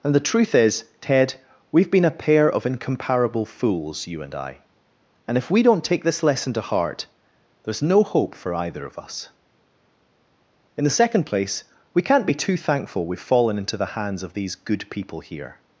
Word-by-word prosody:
And 145 0 +1
the - - +7
truth 225 +7 +2
is, 115 +1 +3
Ted, 130 -2 +2 0.4
we've 175 +2 +4
been 190 -3 +5
a 165 - +4
pair 155 -1 +4
of - - -2
incomparable 125 -2 -1
fools, 85 -8 -4
you 85 -2 -9
and 70 -2 -12
I, 70 0 -9 0.7
and 120 +2 0
if 125 +6 -4
we 215 +4 +6
don't 230 -9 +5
take 175 +1 0
this 165 0 0
lesson 135 -4 +1
to 115 - -2
heart, - - -3 0.6
there's 110 +4 -5
no 185 +7 +6
hope 210 - 0
for 90 -1 -6
either 85 0 -6
of - - -15
us. - - -10 1.5
In 145 - -4
the 145 - +4
second 230 - +3
place, 100 -5 -3 0.3
we 175 - +4
can't 270 +2 +3
be - - +2
too 180 +6 -1
thankful 140 - -2
we've 90 +2 -6
fallen 120 -5 +2
into 100 +3 -4
the 100 +2 -5
hands 100 -3 -5
of 95 - -11
these 95 -2 -5
good 105 -3 -5
people 95 -5 -9
here. - - -14
125 Hz, 190 wpm, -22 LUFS, 100-160 Hz, 1.5 s, the